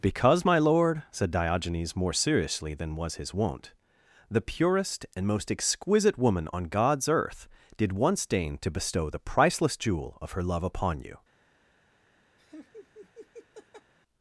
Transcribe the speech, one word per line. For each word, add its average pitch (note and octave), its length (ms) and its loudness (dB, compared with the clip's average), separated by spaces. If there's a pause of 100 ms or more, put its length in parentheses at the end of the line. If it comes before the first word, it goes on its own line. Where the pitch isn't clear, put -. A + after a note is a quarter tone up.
"Because, C3+ 420 4
my F3 140 6
lord," D#3 540 4
said F#2+ 180 -2
Diogenes E2+ 640 0
more F2+ 180 0
seriously E2 600 0
than D#2 220 -6
was D#2+ 260 -6
his D2 140 -10
wont, F2+ 400 -4 (560)
"the A2 100 2
purest F#3 760 0
and F#2+ 140 -2
most G#2 240 0
exquisite - 680 2
woman G2 340 2
on F2+ 140 -4
God's A#2+ 420 0
earth - 400 -2 (300)
did G2 160 0
once D3 320 2
deign D#2+ 320 -2
to - 120 -4
bestow D#2+ 400 -2
the - 140 -10
priceless D3+ 540 2
jewel D#2+ 440 -4
of - 120 -10
her F#2 100 -4
love F2+ 220 -2
upon F2 340 -2
you. - 200 -14 (3000)